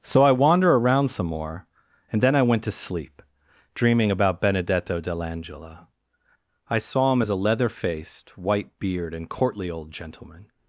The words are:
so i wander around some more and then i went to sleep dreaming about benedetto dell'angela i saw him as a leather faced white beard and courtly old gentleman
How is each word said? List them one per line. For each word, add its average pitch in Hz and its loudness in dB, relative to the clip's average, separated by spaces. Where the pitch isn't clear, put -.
so - 4
i 139 8
wander 160 4
around 131 4
some 90 -4
more 80 -8
and 107 0
then 135 4
i 139 4
went 117 2
to 101 -4
sleep - -8
dreaming 117 2
about 95 0
benedetto 92 0
dell'angela 82 -10
i 113 0
saw 135 0
him 127 2
as 107 0
a 104 0
leather 110 0
faced - -8
white 101 -4
beard 90 -4
and 82 -10
courtly 104 -4
old 80 -10
gentleman 80 -18